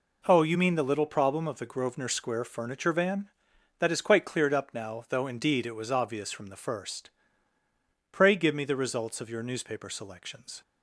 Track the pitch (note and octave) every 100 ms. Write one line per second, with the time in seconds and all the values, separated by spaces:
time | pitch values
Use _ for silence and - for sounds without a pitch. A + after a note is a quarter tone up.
0 | _ _ - F3+ D#3 F3 F3+ E3 C3+ C#3+
1 | D3 - C3+ D3+ D#3+ B2+ A#2+ C3 B2+ C3
2 | B2 - - A#2 B2 - A#2 C3+ F3 E3
3 | F3+ G3 G3+ _ _ _ _ _ E3+ E3
4 | - G#3 - E3+ C#3+ C#3 C#3 A#2 A2 A2+
5 | - C3 C3+ A#2+ D3+ C3 A#2 A2 A2 C3
6 | A2+ A2 G2 - G2+ F#2+ - A2 F#2 -
7 | - _ _ _ _ _ _ _ _ _
8 | _ - F#3+ G3+ D#3 D3 C#3 C3+ C3 B2+
9 | A2+ - A2+ A2+ A#2+ B2+ - A2 G2 -
10 | G2+ F2+ - A#2 - - _ _